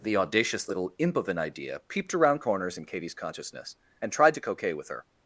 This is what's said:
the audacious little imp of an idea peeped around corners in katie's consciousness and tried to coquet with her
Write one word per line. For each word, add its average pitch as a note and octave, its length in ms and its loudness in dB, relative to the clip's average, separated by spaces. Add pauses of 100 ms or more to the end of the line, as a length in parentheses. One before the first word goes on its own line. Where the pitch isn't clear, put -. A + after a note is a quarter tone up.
the G#2+ 140 2
audacious G#2 500 2
little F#2 300 -2
imp E3+ 180 0
of G2 140 0
an F2+ 80 0
idea C#2+ 500 -6
peeped - 280 -4
around D3+ 240 4
corners F#2 400 -2
in D#2+ 80 -12
katie's E2+ 300 -8
consciousness - 600 -12 (260)
and A2 120 -6
tried D3+ 240 6
to C#3+ 60 -8
coquet F#2+ 340 -2
with D2 140 -10
her B1+ 180 -10 (180)